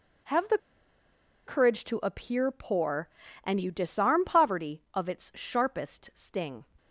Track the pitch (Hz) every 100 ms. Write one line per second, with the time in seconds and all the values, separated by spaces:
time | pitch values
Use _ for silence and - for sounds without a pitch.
0 | _ _ - 302 403 427 _ _ _ _
1 | _ _ _ _ - - 247 214 - 226
2 | 196 - - 247 262 262 - 185 156 147
3 | 165 _ - - - 196 185 175 170 -
4 | 208 320 370 339 285 185 156 151 _ 196
5 | 175 175 - - - 240 262 170 143 -
6 | - - - 190 156 120 - _ _